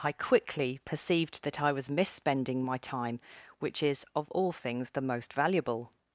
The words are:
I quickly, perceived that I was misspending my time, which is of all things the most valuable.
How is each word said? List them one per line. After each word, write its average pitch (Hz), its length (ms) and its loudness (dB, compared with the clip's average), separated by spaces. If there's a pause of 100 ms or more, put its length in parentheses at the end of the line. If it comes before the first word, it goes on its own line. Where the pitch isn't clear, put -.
I 147 80 0
quickly, 135 720 0
perceived - 580 0
that - 180 -4
I 147 120 4
was 135 180 -2
misspending 135 720 2
my 127 160 -2
time, 120 440 -4 (400)
which - 220 -2
is 143 220 2 (100)
of 151 160 -2
all 180 220 0
things 123 380 -4
the 143 100 -4
most 127 320 -4
valuable. 143 600 0 (220)